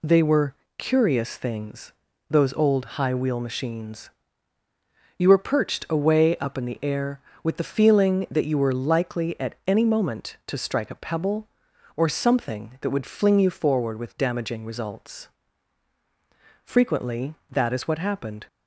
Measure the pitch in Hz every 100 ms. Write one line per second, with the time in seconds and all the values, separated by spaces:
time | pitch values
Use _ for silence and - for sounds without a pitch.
0 | 147 165 156 151 147 - _ - - 262
1 | 208 127 117 - 123 110 107 - - _
2 | _ _ _ 151 135 - 151 135 117 -
3 | 131 127 131 120 120 - 123 113 110 110
4 | - _ _ _ _ _ _ _ _ _
5 | _ _ 180 190 - 277 202 - - 156
6 | 147 156 160 170 139 - 123 - 143 139
7 | 139 139 _ - 160 156 170 - 220 214
8 | 190 185 - 147 151 147 135 127 135 165
9 | 180 175 165 - 127 - - 208 226 220
10 | 175 110 - - - - - 123 107 -
11 | - 165 190 208 - _ _ _ _ -
12 | 160 - 240 247 - 107 107 127 135 139
13 | 127 - 202 202 190 - 151 131 117 110
14 | 117 - 131 120 113 110 110 113 107 101
15 | - - - _ _ _ _ _ _ _
16 | _ _ _ _ _ _ _ 247 247 151
17 | 123 117 135 156 _ 139 120 123 - 156
18 | 190 202 113 107 - _